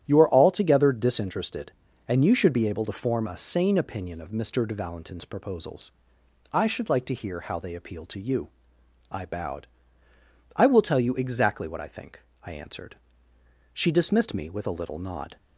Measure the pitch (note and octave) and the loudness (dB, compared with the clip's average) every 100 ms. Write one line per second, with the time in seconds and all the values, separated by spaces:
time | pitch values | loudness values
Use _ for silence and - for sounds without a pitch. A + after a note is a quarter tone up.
0 | - D3 D#3+ C3 E3 - F3+ C#3 C#3+ A#2+ | 4 6 8 8 6 4 2 4 4 2
1 | A#2+ - F#2+ G2 - D#2+ C#2+ _ _ _ | 0 0 -2 -4 -6 -8 -12 _ _ _
2 | - B2+ D3+ B3 E3 B2 A2 G#2 G#2+ - | -2 2 4 6 4 4 0 -2 -4 -4
3 | A#2+ A#2 G#2+ F2 - F3 F#3+ F#3+ - G#2 | -2 -2 -2 -2 0 2 2 2 0 -6
4 | F2+ E2 E2 A2 A2+ B2+ A2 G#2 F2+ E2+ | -8 -10 -6 -2 0 0 -2 -4 -6 -8
5 | E2 F2 - G2+ - F2 D#2+ E2 - _ | -12 -12 -10 -10 -8 -10 -10 -6 -8 _
6 | _ _ _ _ _ D#3+ A3 - A3 C3 | _ _ _ _ _ 0 0 -2 0 -2
7 | B2+ C3 G2 F2 - E2+ F2 E2+ - E2 | 0 -6 -6 -8 -6 -8 -6 -10 -10 -14
8 | D#2+ G2+ A2 B2+ - _ _ _ _ _ | -10 -10 -4 -4 -4 _ _ _ _ _
9 | _ F#2+ F2+ E2+ D#2+ C#2 - _ _ _ | _ -10 -8 -6 -6 -8 -14 _ _ _
10 | _ _ _ _ _ - B3+ A#3+ - C#3 | _ _ _ _ _ 2 6 6 4 2
11 | A#2+ B2+ B2+ A#2+ G#2+ - D#2+ D#2+ D2+ - | 2 -2 -4 2 0 0 -10 -8 -10 -14
12 | - - _ _ - D2+ D2+ - F2 - | -16 -20 _ _ -14 -12 -12 -12 -14 -20
13 | _ _ _ _ _ _ _ - E3+ D#3+ | _ _ _ _ _ _ _ -2 2 2
14 | - G#3+ A#3 F#2+ D#2 G2 G#2 E2+ E2 D2+ | 4 2 0 -4 -6 -6 -6 -6 -6 -8
15 | F#2 E2+ - - _ | -8 -8 -10 -16 _